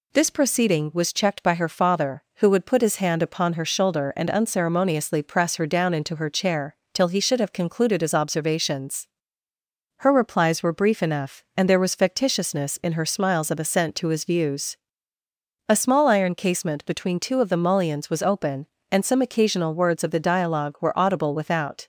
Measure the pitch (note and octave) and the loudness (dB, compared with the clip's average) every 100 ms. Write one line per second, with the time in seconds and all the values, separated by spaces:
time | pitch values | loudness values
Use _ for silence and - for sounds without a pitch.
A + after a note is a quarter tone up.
0 | _ C4 G#3+ - C4 - A#3 D#3+ D3+ E3+ | _ 0 0 0 0 2 2 2 0 -2
1 | E3+ - G3+ - F#3 E3+ E3 - F3+ F3 | -2 0 -2 0 -2 0 -4 0 0 2
2 | C#3 C3 _ _ G#3 F#3+ - B3+ A3+ - | -2 -6 _ _ 4 4 2 2 2 0
3 | F#3 E3 E3 - F3 E3+ D#3+ - F#3+ D#3 | 0 0 -2 0 -2 0 -4 0 0 0
4 | C#3 - - G#3 A3+ G3+ E3 E3+ F#3+ D3+ | -4 -4 -2 -2 0 0 0 0 0 -2
5 | - D#3 D3 F#3 E3+ - D#3 F3 F3+ E3 | -2 -4 -2 -2 -2 -2 -2 0 0 -2
6 | D3+ D#3 D#3 - F#3+ D#3+ C#3+ _ _ - | -4 -6 -6 -2 -2 -2 -6 _ _ -2
7 | F3+ F#3+ - B3+ G3+ - E3+ - A#3+ F#3 | 0 0 0 0 -2 -2 -6 0 0 2
8 | D#3 D#3+ D3+ E3 D#3 D#3+ - C#3 C3+ - | 0 0 0 -2 -2 -2 -2 -4 -6 -10
9 | - _ _ _ _ _ _ _ _ _ | -12 _ _ _ _ _ _ _ _ _
10 | C4+ C#4 A3 F#3+ E3 E3 E3+ D#3+ G3+ A3 | 4 4 2 2 2 2 -2 2 2 2
11 | E3 D3 C3+ - _ - F#3+ F#3 F#3 - | 0 -2 -4 -12 _ 0 4 4 2 2
12 | F#3 - C4+ - - D3+ C#3+ - F3 E3 | 0 2 -2 0 -4 -4 -4 -4 -4 -2
13 | D#3 - F#3+ E3+ D#3 D#3 B3 F#3+ D#3+ - | -4 -2 0 0 -2 -4 -2 0 -2 -2
14 | E3 D#3 - F3 D3+ C#3+ - - _ _ | -2 -2 0 0 0 -2 -8 -10 _ _
15 | _ _ _ _ _ _ - G#3+ - C4+ | _ _ _ _ _ _ 0 0 4 4
16 | D4 G3+ F#3 F3 G3+ G3+ F3 D3+ - E3+ | 4 4 2 0 -2 -2 -4 -6 -6 -4
17 | F#3+ F3 - C4 G#3+ F3 F3 G3 E3+ D3 | -2 -4 -2 0 0 2 2 2 0 -2
18 | - E3 F#3 G3+ D3+ C3+ - _ _ G3 | -4 -2 0 0 -2 -4 -10 _ _ -2
19 | - C4 B3+ - A3 F#3 D#3+ D#3+ F3 E3 | 2 0 0 2 2 2 -2 0 0 2
20 | E3 E3 E3+ F#3 F3 D#3 D3 - E3 - | -2 0 0 0 0 -2 -4 -2 -2 2
21 | F#3+ F3 D3+ D3 D3+ E3 C#3+ - | 0 2 -2 -2 -2 -2 -2 -8